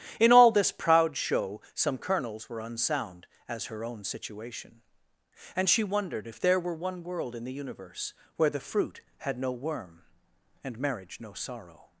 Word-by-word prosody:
In 230 +2 +8
all 245 -1 +12
this 205 -3 +4
proud 165 -3 +4
show 105 -3 -1
some 130 - +1
kernels 120 - -3
were 115 -2 -6
unsound 115 - -2 0.2
as 115 -2 -5
her 110 -2 -8
own 115 -3 -7
situation, 115 +3 -8 0.7
and 185 +1 +2
she 220 +4 +6
wondered 195 - -3
if 115 - -12
there 185 +1 +4
were 175 -1 -4
one 180 +1 -6
world 170 -9 -5
in 115 - -8
the 130 +1 -6
universe 110 -10 -7 0.2
where - - +4
the - - -4
fruit - - -3 0.2
had - - -4
no 130 0 -2
worm, 125 - -7 0.6
and 130 -4 -7
marriage 120 -9 -4
no - - -12
sorrow. - - -9
130 Hz, 170 wpm, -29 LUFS, 115-175 Hz, 0.7 s, all